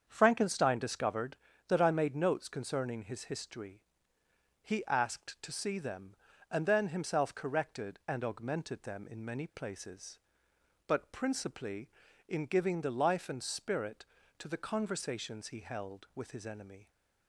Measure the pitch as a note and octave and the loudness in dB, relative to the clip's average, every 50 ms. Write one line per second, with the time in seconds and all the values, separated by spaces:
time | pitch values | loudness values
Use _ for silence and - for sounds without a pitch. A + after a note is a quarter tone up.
0 | _ _ - - G#3+ A3+ A#3 - A3 F#3 - - D3+ C3+ B2+ A#2 B2 A#2 - - | _ _ 6 8 8 8 10 6 2 2 4 4 4 4 4 2 0 -4 -2 0
1 | C3 G#2+ G2+ A2 A#2 C3+ - _ _ _ _ _ _ - F#3 E3 E3+ E3 D#3+ D#3+ | 0 2 2 0 -4 -4 -6 _ _ _ _ _ _ 2 4 6 6 6 6 4
2 | D#3 C#3+ C3 D3 E3+ F#3 D3+ - - - - C#3 A#2 - - C3+ B2+ B2 A#2 A2+ | 2 2 2 2 2 2 2 2 -2 -8 -8 -6 -4 -2 0 0 0 0 -4 -6
3 | G#2 G2+ B2+ A2+ - - - - - _ - B2 G#2 G2 F#2+ A2 _ _ _ _ | -6 -8 -8 -10 -6 -8 -8 -8 -8 _ -10 -10 -10 -10 -12 -18 _ _ _ _
4 | _ _ _ _ _ _ _ _ _ _ _ _ _ - G#3+ G#3+ - - C#3 B2+ | _ _ _ _ _ _ _ _ _ _ _ _ _ -2 -2 -2 0 2 2 2
5 | A#2+ A#2 - - _ - - _ - - - - - G#3 G3 G3 D3 B2 G2 F#2 | 2 2 -2 -10 _ -16 -14 _ -12 -10 -8 -4 -4 -4 -4 -2 -4 -4 -6 -6
6 | G2 F#2+ F#2+ _ _ _ - _ - _ - D#3+ D#3+ G3 G#3+ G#3+ G#3 E3+ D3 F#3 | -10 -16 -20 _ _ _ -20 _ -10 _ -2 2 4 6 6 4 4 2 -2 -2
7 | D#3 - - D#3 C#3+ - - - - C#3 C3+ D#3 D3+ _ _ - G#2+ G2+ G2+ - | -2 2 2 2 2 2 -2 -6 -4 0 0 0 0 _ _ -8 -8 -8 -8 -8
8 | _ - C#3+ B2 B2 A#2 A2 - A2+ B2 D3 E3 D#3+ - B2 G#2+ - A#2 G2+ G2+ | _ -4 -2 0 -2 -2 -4 -4 -4 -2 -2 -2 -2 -6 -8 -6 -6 -8 -8 -8
9 | G#2 F#2 A2+ A2+ A2 A#2 A#2 B2+ D#3 E3 _ - C3+ G#2+ G2 - - G2 F#2 G2 | -8 -10 -10 -8 -8 -6 -6 -6 -6 -8 _ -8 -8 -8 -8 -8 -10 -12 -12 -12
10 | - - - _ _ _ _ _ _ _ _ _ _ _ _ _ _ - D#3 C#3+ | -14 -16 -16 _ _ _ _ _ _ _ _ _ _ _ _ _ _ 2 2 2
11 | - _ - - B3+ C4 C4 - - C#3 - - C#3 G#2 G2 G2+ B2+ _ _ - | 2 _ -6 -2 0 0 0 0 -2 -6 -6 -6 -6 -6 -6 -6 -8 _ _ -20
12 | - - - _ _ - - D#3 D3+ C3 - F3+ F3 F#3+ F3 E3+ D3 C#3 A#2+ B2 | -20 -20 -20 _ _ -4 -2 -2 0 2 2 2 4 4 0 0 0 -2 2 4
13 | C#3+ E3 F3+ F3 - - D3 B2+ - - - - _ - G3 D3 G#2+ G#2+ - _ | 4 4 4 2 -2 -6 -8 -6 -4 -6 -6 -6 _ -2 -2 0 -2 -4 -6 _
14 | - _ _ _ _ _ _ _ - D#3 E3 E3 - - A3 A3 A3 G3 G3 - | -20 _ _ _ _ _ _ _ -8 -8 -6 -6 -4 -2 0 0 0 0 -2 -4
15 | - - B2 A2 - - A2+ G#2+ - - - A2 - - B2+ G#2+ G2 G2 G2 F#2+ | -2 -4 -4 -4 -6 -8 -8 -10 -10 -10 -10 -10 -8 -6 -6 -4 -4 -6 -8 -12
16 | - _ _ C3+ A#2+ - - A#2 G2+ A2+ G#2+ G#2 G2+ G2 G2 G2 G#2 _ _ _ | -16 _ _ -8 -8 -8 -8 -10 -8 -8 -8 -8 -12 -14 -16 -20 -20 _ _ _
17 | _ _ _ _ _ | _ _ _ _ _